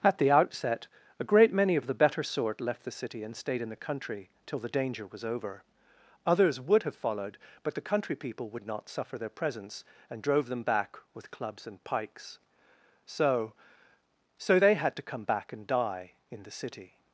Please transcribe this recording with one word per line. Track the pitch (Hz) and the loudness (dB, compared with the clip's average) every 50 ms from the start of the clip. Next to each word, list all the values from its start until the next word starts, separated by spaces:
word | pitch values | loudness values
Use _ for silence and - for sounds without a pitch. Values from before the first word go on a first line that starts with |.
| - | 4
At | 196 - | 2 4
the | - 143 135 | 4 4 6
outset | 143 147 185 - - - - 123 117 - - _ _ - _ _ _ _ | 6 6 6 4 -2 -6 -2 -2 -4 -4 -6 _ _ -20 _ _ _ _
a | 135 | 0
great | - 208 214 226 - - | 4 8 8 8 8 6
many | 196 196 190 175 | 2 4 4 4
of | 147 120 | 2 2
the | 123 131 | -2 2
better | - 151 147 - - 139 | 4 4 4 4 0 -6
sort | - - 147 123 107 107 - | -4 -2 -2 -2 -2 -2 -2
left | 120 120 120 - _ | -4 -4 -4 -4 _
the | 131 | -10
City | - - 127 117 - 113 107 | -8 -8 -10 -8 -8 -8 -10
and | 110 113 | -10 -10
stayed | - - - 131 120 | -8 -6 -4 -4 -4
in | 117 110 | -4 -6
the | 110 | -8
country | _ - - 147 135 - - 113 101 95 _ _ _ _ | _ -6 -6 -6 -6 -6 -8 -10 -10 -10 _ _ _ _
till | - - | -8 -8
the | 127 107 117 | -6 -6 -2
danger | - 139 131 131 120 107 104 | -2 0 -2 -2 -4 -6 -10
was | 92 - 98 113 | -12 -10 -8 -6
over: | 113 120 120 107 101 95 95 _ _ _ _ _ _ _ _ _ _ - _ _ | -6 -4 -4 -6 -8 -10 -10 _ _ _ _ _ _ _ _ _ _ -20 _ _
others | 170 175 170 196 165 131 127 | 2 4 6 6 4 4 -2
would | 127 147 202 220 | 2 2 2 4
have | - 156 - | 4 0 -6
followed | - - 123 107 104 98 101 101 - - - - - | -2 -2 -2 -2 -2 -6 -8 -10 -14 -20 -20 -20 -6
but | _ 156 - | _ -6 -6
the | - - | -4 -4
country | - - 107 - - 139 | -2 -2 -2 0 -4 -8
people | - - 127 110 - 123 107 | -6 -6 -8 -6 -6 -8 -8
would | 107 117 101 | -8 -10 -6
not | 107 107 107 - - | -6 -6 -6 -8 -8
suffer | - - - - - 110 | -8 -6 -6 -6 -8 -8
their | 113 110 | -8 -10
presence | _ - 175 151 113 113 98 107 - - - _ - - - _ | _ -4 -4 -4 -4 -6 -12 -12 -14 -16 -16 _ -20 -20 -16 _
and | 120 113 104 | -12 -4 0
drove | 143 143 147 135 | 2 2 2 2
them | 120 127 120 110 | 0 -4 -2 0
back | 123 113 104 101 - - - _ _ _ | 2 2 2 0 -2 -10 -20 _ _ _
with | 113 107 - | -16 -16 -16
clubs | - - 123 107 104 - - | -10 -8 -8 -8 -8 -10 -14
and | 117 101 95 _ | -14 -14 -14 _
pikes. | - 135 113 110 - _ - - - - _ _ _ _ _ _ _ _ _ _ _ _ _ _ | -4 -4 -4 -4 -6 _ -20 -20 -20 -20 _ _ _ _ _ _ _ _ _ _ _ _ _ _
So | - - - 156 139 131 120 110 110 - _ - - - _ _ _ _ _ _ _ _ _ _ _ _ _ | -16 -2 0 2 2 4 2 -2 -4 -10 _ -20 -20 -20 _ _ _ _ _ _ _ _ _ _ _ _ _
So | - - 190 | 2 4 6
they | 185 185 202 214 | 8 8 6 6
had | 156 151 139 - | 6 2 -2 -2
to | - - - | -2 -10 -8
come | - 120 104 | -10 -6 -2
back | - 110 101 - - | 0 0 0 -2 -8
and | - 110 104 | -14 -14 -4
die | - 135 123 120 107 95 92 90 90 _ _ _ _ | 0 0 0 2 0 -4 -8 -10 -14 _ _ _ _
in | - 107 95 | -14 -14 -14
the | 104 | -14
City. | - - - 123 - 113 95 92 _ _ _ _ | -12 -10 -10 -10 -10 -12 -18 -20 _ _ _ _